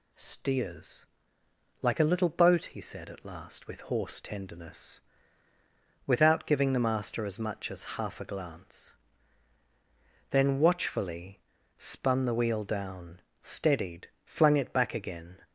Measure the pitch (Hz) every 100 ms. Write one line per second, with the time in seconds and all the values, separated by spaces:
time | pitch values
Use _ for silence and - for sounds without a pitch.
0 | _ - - - - 131 95 87 - -
1 | - _ _ _ _ _ _ _ 123 117
2 | 156 175 170 - 175 175 - 104 - 90
3 | 82 - 98 87 82 - - - - 120
4 | 98 - - 104 95 87 82 - - -
5 | _ _ _ _ _ _ _ _ _ _
6 | - 127 156 160 - 135 139 131 117 110
7 | - - 104 95 110 101 - 92 - -
8 | 107 - 98 98 87 90 - - - _
9 | _ _ _ _ _ _ _ _ _ _
10 | _ _ _ 135 139 135 160 175 - 120
11 | 92 85 90 - _ _ _ _ - -
12 | 135 131 127 117 117 110 104 101 98 92
13 | 87 90 _ _ - - 156 135 92 85
14 | - _ _ - 151 147 127 131 120 117
15 | 101 85 85 92 _